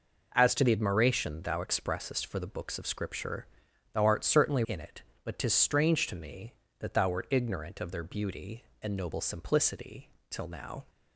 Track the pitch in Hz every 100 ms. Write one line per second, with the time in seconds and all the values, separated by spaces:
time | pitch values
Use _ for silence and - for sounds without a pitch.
0 | _ _ _ 120 123 - 127 107 104 101
1 | 123 - - 78 90 82 92 - - 85
2 | - - - 98 90 - - - - -
3 | 85 - - 90 - - _ _ _ 110
4 | 107 107 - 151 143 139 113 90 73 -
5 | - _ - - 120 - - 147 160 165
6 | - 87 76 95 113 _ _ _ 107 -
7 | 95 90 - 131 120 85 80 - 95 87
8 | 85 101 104 78 87 110 _ _ 107 98
9 | 87 85 - 87 - 151 - - - -
10 | - _ _ - 87 80 - 139 - _
11 | _